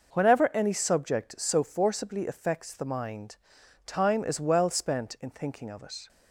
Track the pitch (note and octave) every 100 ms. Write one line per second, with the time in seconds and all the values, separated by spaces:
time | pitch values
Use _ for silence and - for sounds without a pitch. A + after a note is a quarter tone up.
0 | _ F3 G3+ B3 D4+ A3 G#3 F#3+ - E3+
1 | C#3 B2 - - - D#3+ C#3 - G3+ G#3
2 | G#3 G3+ - - F3 D#3+ - - C3+ C3
3 | A#2 A2 G#2 - _ - - _ - -
4 | G3 A3 - D3+ D3+ E3+ F3+ - - C3
5 | A2+ - B2+ - D3 - A2+ G#2 - -
6 | - _ _